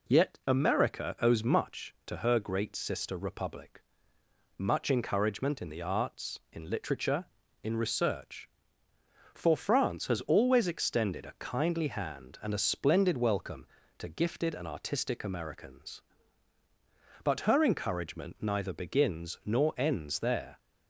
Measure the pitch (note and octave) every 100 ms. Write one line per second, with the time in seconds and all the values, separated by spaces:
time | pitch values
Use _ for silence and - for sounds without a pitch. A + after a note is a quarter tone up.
0 | _ C#3 C#3+ - - C3 E3+ D4+ A#2 -
1 | D#2 - A#2+ A#2 A2 E3+ - - - _
2 | - F2 A2+ A#2+ G2+ F#2 G#2 - - F#2+
3 | - F2+ F#2+ - F2+ C#2+ D2 - _ _
4 | _ _ _ _ _ - G2 C#3+ - B2+
5 | - G2+ G#2+ G2+ C3+ C#3+ E2 D#2+ F2 G2
6 | B2 - - - _ E2 E2 A2 - C3+
7 | - D3 F3+ _ _ _ A2 A2+ A2+ -
8 | E3 D2+ - - - _ _ _ _ _
9 | _ _ - - E3+ D#3 - B3+ G3 E2+
10 | - A2 - E3+ B3 B3 F3+ E3 - A#2+
11 | G#2+ D#2 - - - B2 E3 E3 D3+ G#2+
12 | E2+ C#2 C2 - G#2+ G#2 - - C#3 F3+
13 | F#3 C#3 A#2 G2+ - C#2 - - _ _
14 | E2+ D#2+ E2+ - E3 A#2 E2+ D2+ - C3+
15 | - - G2+ F2+ D#2+ D#2 C#2 C2+ - -
16 | _ _ _ _ _ _ _ _ _ _
17 | _ - - C3+ - C#4 D4+ D#3+ A2+ F2+
18 | E2+ - D#2 - G#2+ G2+ F#2+ E2+ F2 C#3
19 | C3+ E2 E2+ - G#2+ A#2 D3+ - C#3+ G#2+
20 | D2 - A#2 A2 C2 - _ _